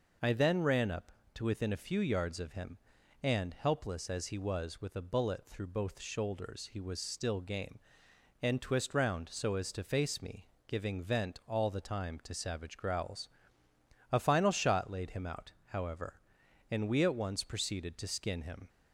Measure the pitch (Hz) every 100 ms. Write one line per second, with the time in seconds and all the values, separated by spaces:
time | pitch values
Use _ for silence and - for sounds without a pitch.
0 | _ _ 120 117 151 180 151 131 110 85
1 | - - - - 113 107 110 98 - 196
2 | 180 95 87 82 85 95 87 - _ _
3 | _ _ 139 113 90 - 143 156 113 85
4 | - 90 - 104 98 92 82 - 98 101
5 | 90 123 117 92 - - 92 104 98 -
6 | - - 104 92 - - - 101 92 90
7 | - - 123 98 92 101 - - - -
8 | - - _ _ 123 127 - 131 - 139
9 | 127 85 82 - 113 98 92 - - 135
10 | 147 - 95 - - _ - 113 104 95
11 | 87 117 92 - - 113 107 98 - 104
12 | 87 82 - 90 92 80 82 - 98 90
13 | - 95 - _ - _ _ _ _ -
14 | - 123 - 151 196 - - 95 - 95
15 | 90 - 87 - - - _ 101 87 82
16 | - - _ _ _ _ _ 110 104 127
17 | 175 123 101 101 - 107 - 98 85 -
18 | 98 - 110 87 78 - 92 _ _